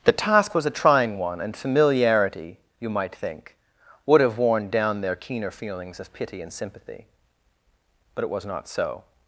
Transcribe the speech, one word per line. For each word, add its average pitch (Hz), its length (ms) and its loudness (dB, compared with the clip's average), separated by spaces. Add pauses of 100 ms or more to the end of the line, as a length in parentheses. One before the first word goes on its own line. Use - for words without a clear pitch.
The - 80 8
task 214 440 2
was 156 100 2
a 147 60 0
trying 123 480 4
one, 87 200 -4
and 107 160 -6
familiarity, 113 1000 2 (220)
you 117 100 -6
might 98 260 -4
think, - 440 -10 (500)
would 147 140 6
have 117 180 2
worn 110 320 2
down 107 300 0
their 92 160 -2
keener 110 340 -6
feelings 90 480 -10
of 95 140 -14
pity - 280 -10
and 85 120 -12
sympathy; - 540 -12 (1080)
but 110 80 -4
it - 80 -4
was 101 140 -4
not 95 240 -8
so. 78 340 -4 (240)